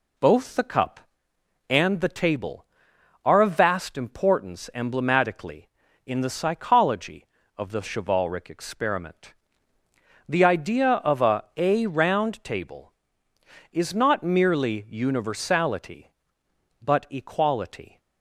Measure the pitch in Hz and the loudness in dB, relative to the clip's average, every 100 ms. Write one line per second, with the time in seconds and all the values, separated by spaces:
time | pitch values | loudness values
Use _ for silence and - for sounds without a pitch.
0 | _ _ 139 240 - - - 131 85 - | _ _ 4 4 0 -6 -2 0 -2 -6
1 | _ _ _ _ _ _ _ 135 180 196 | _ _ _ _ _ _ _ 2 2 0
2 | 180 - 175 143 85 65 _ _ _ _ | -4 -2 -2 -2 -6 -12 _ _ _ _
3 | _ _ 131 190 214 165 175 185 - 143 | _ _ 2 4 4 4 2 2 -6 -8
4 | 120 - 190 185 95 87 - 120 120 127 | -10 -2 2 2 -2 -14 -12 -6 -4 -2
5 | 127 131 117 - 87 76 _ _ _ _ | 2 2 0 -6 -14 -14 _ _ _ _
6 | - 131 131 - 160 165 - 147 151 101 | -8 -4 -4 -4 -4 -6 2 4 4 -2
7 | - 80 _ _ _ - 98 107 - 117 | -8 -18 _ _ _ -12 -6 -6 -6 -8
8 | 92 95 90 87 - 80 - - 110 98 | 0 0 0 -4 -10 -18 -16 -6 -4 -4
9 | 82 - - _ _ _ _ _ _ _ | -8 -18 -20 _ _ _ _ _ _ _
10 | _ _ - 165 180 180 143 240 262 240 | _ _ -6 4 4 4 -2 0 2 2
11 | 151 135 120 104 - - 180 214 220 156 | 0 2 2 2 -4 -4 0 0 0 0
12 | 165 202 220 208 - 104 82 71 - _ | 2 2 -2 -6 -8 -6 -6 -14 -20 _
13 | _ _ _ _ _ - _ 156 170 190 | _ _ _ _ _ -20 _ -4 -4 2
14 | 262 294 170 180 185 160 131 107 107 110 | 2 2 2 2 4 2 0 -4 -8 -4
15 | 127 131 107 104 - 170 165 98 - 76 | -2 0 -4 -6 -2 0 0 -4 -10 -20
16 | - _ _ _ _ _ _ _ 120 143 | -20 _ _ _ _ _ _ _ -2 -2
17 | - 135 - - 151 127 92 - - _ | -2 -14 -8 0 0 0 -6 -12 -20 _
18 | _ _ | _ _